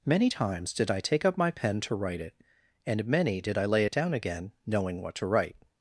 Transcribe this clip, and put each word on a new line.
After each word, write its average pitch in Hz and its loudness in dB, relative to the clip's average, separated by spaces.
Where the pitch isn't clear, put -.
Many 208 4
times 92 -2
did 107 0
I 95 0
take - 0
up 92 2
my 170 2
pen 104 0
to - -4
write 92 -4
it, 82 -10
and 107 -2
many 123 2
did 104 -2
I 98 2
lay 107 4
it 104 2
down 165 0
again, 92 -4
knowing 92 0
what 90 -8
to 101 -4
write. 98 0